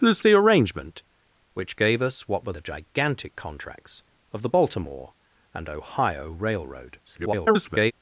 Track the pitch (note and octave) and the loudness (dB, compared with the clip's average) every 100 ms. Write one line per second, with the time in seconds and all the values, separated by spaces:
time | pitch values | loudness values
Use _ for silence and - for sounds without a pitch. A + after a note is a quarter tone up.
0 | A#3 G3+ A3 G#3 G#3+ G3 G2+ - C#2+ - | 4 4 6 8 8 6 4 -2 -14 -18
1 | _ _ _ _ _ - F#2 - G#2+ A#2 | _ _ _ _ _ -10 -8 0 2 2
2 | C3 - - G2 G#2 D#2+ - D2+ D#2+ - | 0 -4 -4 -4 -4 -10 -10 -12 -8 -2
3 | D3 C3+ D2+ - E2 D2 - - - - | -2 -2 -8 -12 -14 -12 -16 -16 -16 -18
4 | _ _ _ A2 A#2+ F3+ D#3 G#2 D2+ C#2 | _ _ _ -6 0 2 2 0 -6 -10
5 | B1+ _ _ _ _ F2 D#2 D2+ - - | -16 _ _ _ _ -12 -10 -10 -8 -2
6 | A#2+ D2 D2+ E2 G#2+ G#2 C#2 C2+ B1 - | -2 -2 -10 -6 -4 -4 -6 -14 -18 -20
7 | - - - G#2 - G#3+ - G#2 A2 - | -20 -8 -4 0 2 2 0 0 0 0